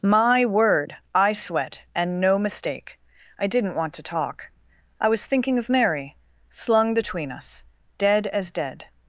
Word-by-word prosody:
My 230 +5 +5
word! 210 -9 +2 0.2
I 195 +3 +4
sweat, 195 -5 0
and 175 +1 -2
no 190 +1 +3
mistake!" 210 - -4 0.4
I 200 - -1
didn't 200 -3 -1
want 160 -2 -3
to - - -10
talk. - - -5 0.5
I 220 - +3
was 225 -1 +2
thinking 260 -1 +1
of 235 0 -7
Mary, 165 - +1 0.3
slung 225 - +2
between 175 - -3
us, 65 - -4 0.3
dead 205 +1 +3
as 195 -3 -1
dead. 140 -5 -6
205 Hz, 150 wpm, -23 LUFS, 175-225 Hz, 0.5 s, My